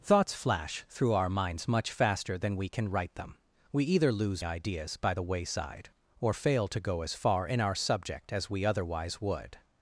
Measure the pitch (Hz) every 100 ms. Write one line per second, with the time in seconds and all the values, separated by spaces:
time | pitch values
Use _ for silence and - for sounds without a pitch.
0 | - 202 190 - 131 90 76 - - -
1 | 123 101 92 98 92 85 - 117 - -
2 | 113 98 - 92 104 95 95 - 107 95
3 | 90 - 87 - _ _ _ 143 139 185
4 | 151 104 104 92 85 85 104 85 78 -
5 | 101 92 87 92 85 - 73 - - _
6 | _ _ 117 101 147 135 101 113 98 85
7 | 80 - 120 95 92 123 101 95 - 110
8 | - 76 - 101 - 98 101 104 87 82
9 | 85 - 104 78 - - _ _